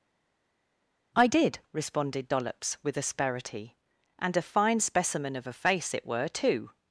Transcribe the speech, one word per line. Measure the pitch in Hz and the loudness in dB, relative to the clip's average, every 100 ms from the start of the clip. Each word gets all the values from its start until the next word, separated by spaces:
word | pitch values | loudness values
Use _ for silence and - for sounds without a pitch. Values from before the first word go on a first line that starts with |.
| _ _ _ _ _ _ _ _ _ _ _ 226 | _ _ _ _ _ _ _ _ _ _ _ 4
"I | |
did," | 247 311 254 - _ | 6 6 4 0 _
responded | 156 147 151 143 135 131 | -8 -4 -2 -2 -4 -2
Dollops, | 139 120 - - - | -2 -2 -6 -8 -4
with | 147 143 | -4 -2
asperity. | - - 135 123 - 113 113 _ _ _ _ _ | -4 -2 -2 -2 -8 -12 -12 _ _ _ _ _
"And | 180 175 | -2 -2
a | |
fine | - 214 214 226 | 0 2 2 2
specimen | - 180 175 160 139 131 | 0 0 0 -4 -4 -6
of | 127 | -8
a | |
face | 123 180 185 - | -2 0 0 -2
it | - | -6
were, | 117 117 147 | -4 -4 -2
too! | - 262 131 113 _ _ | 0 0 0 -4 _ _